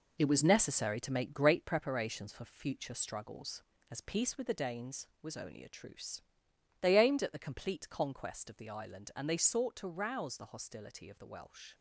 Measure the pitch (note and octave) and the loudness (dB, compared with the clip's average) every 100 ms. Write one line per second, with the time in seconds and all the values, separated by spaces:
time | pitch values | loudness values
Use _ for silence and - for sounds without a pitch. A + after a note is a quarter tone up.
0 | _ - C#3+ C#3+ D#3 G#3+ - - A2 G#2+ | _ 0 4 6 8 6 6 0 0 -2
1 | - B2+ B2 - D3 E3+ - D#3+ - C3 | -2 -2 -2 6 6 6 2 -2 0 -2
2 | A2+ - G2+ - - - C#3+ - - A#2+ | -2 -4 -10 -10 -14 -6 -4 -4 -8 -8
3 | - G#2+ A2+ A2 - - _ _ _ - | -6 -6 -8 -10 -10 -12 _ _ _ -12
4 | - G#3 B3 - B3 G3+ C3 A#2+ B2+ C#3 | -2 0 0 -2 -4 -2 -2 -4 -8 -8
5 | - _ D#3 D3+ F#2 A#1+ B1+ - - - | -12 _ -10 -8 -10 -10 -14 -14 -14 -12
6 | - - _ _ _ _ _ _ F#3 G3 | -10 -10 _ _ _ _ _ _ 8 10
7 | B3 C#4+ G3+ D3+ - C3 - F#3+ - - | 8 6 0 -4 -8 -6 -4 -6 -8 -2
8 | C#3+ C3 F2+ - - G#2+ G#2+ G#2+ G2+ F#2+ | -2 -2 -8 -8 -12 -12 -10 -8 -8 -12
9 | G#2 - C#3+ E3+ - A#3 - - F#3+ E3 | -12 -6 -2 2 4 4 0 -4 -8 -4
10 | G#3+ C4 D3+ - G#2+ A2 - A2 G#2 - | -4 -2 -4 -8 -10 -12 -10 -10 -12 -14
11 | F2+ G2+ A2 G#2 - - - - | -16 -14 -12 -12 -14 -16 -18 -18